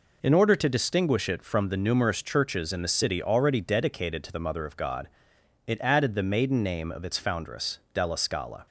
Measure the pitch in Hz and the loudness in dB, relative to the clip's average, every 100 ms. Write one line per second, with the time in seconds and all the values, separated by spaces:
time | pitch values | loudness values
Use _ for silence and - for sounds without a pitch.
0 | _ _ 135 160 208 196 147 123 - - | _ _ 4 6 6 4 4 0 0 0
1 | 175 113 - 90 - 110 98 95 101 123 | 2 0 0 -6 -2 0 0 0 2 4
2 | 117 95 - 147 139 92 80 90 87 - | 2 0 0 0 0 -2 -4 -4 -2 0
3 | 117 90 - 113 147 127 87 104 147 - | 0 -2 0 2 2 0 0 0 0 -2
4 | 85 80 - 85 82 78 76 - 73 64 | -4 -4 -8 -6 -4 -4 -6 -6 -6 -6
5 | 69 _ _ _ _ _ - 113 127 147 | -10 _ _ _ _ _ -6 -4 2 4
6 | 139 104 95 104 131 131 98 85 80 76 | 2 0 0 0 2 2 0 -2 -4 -6
7 | 87 - 104 85 78 57 - - _ 95 | -8 -4 -4 -4 -6 -8 -8 -8 _ -2
8 | 87 80 - 80 62 53 - | -2 -2 -2 -4 -6 -12 -16